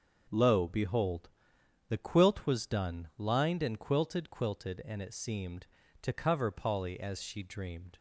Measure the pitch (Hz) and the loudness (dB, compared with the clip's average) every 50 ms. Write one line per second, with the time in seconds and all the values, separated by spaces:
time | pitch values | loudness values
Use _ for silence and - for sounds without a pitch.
0 | _ _ _ _ _ - 107 107 120 123 110 95 87 85 - 107 104 92 110 120 | _ _ _ _ _ -4 2 4 6 8 6 6 4 0 0 -2 -2 0 2 0
1 | 104 92 87 85 - - _ _ _ _ _ _ _ _ _ _ _ _ 113 - | 2 0 -2 -6 -10 -16 _ _ _ _ _ _ _ _ _ _ _ _ -4 -4
2 | - - - 165 180 196 202 - - - 131 117 - - 110 104 95 87 85 85 | -4 4 6 8 8 8 6 2 -2 -2 -2 -2 -2 -2 -2 0 0 -2 -4 -6
3 | 85 80 _ - 104 107 117 131 147 165 175 170 151 123 110 - - - 139 147 | -10 -12 _ -6 -2 0 2 2 2 0 0 -2 -2 -4 -4 -6 -2 0 2 2
4 | 160 - - 180 156 - - - 123 110 101 _ - 95 92 - - - 110 101 | 2 0 -2 -6 -6 -6 -4 -2 -2 -2 -2 _ -6 -6 -6 -6 -8 -8 -6 -6
5 | 98 - - - - - 107 101 92 90 87 90 - _ _ _ _ _ _ - | -6 -8 -8 -10 -6 -4 -4 -4 -4 -6 -8 -10 -12 _ _ _ _ _ _ -6
6 | - - - - - 156 170 143 127 107 - - - 113 104 98 92 90 90 - | -4 -4 -4 0 0 0 2 2 0 -2 -2 -2 -2 0 0 0 -2 -4 -6 -6
7 | - 101 95 - - - - 107 95 90 - 104 95 90 85 82 90 92 - - | -6 -6 -6 -8 -8 -10 -8 -10 -10 -8 -8 -6 -6 -6 -6 -10 -12 -14 -18 -20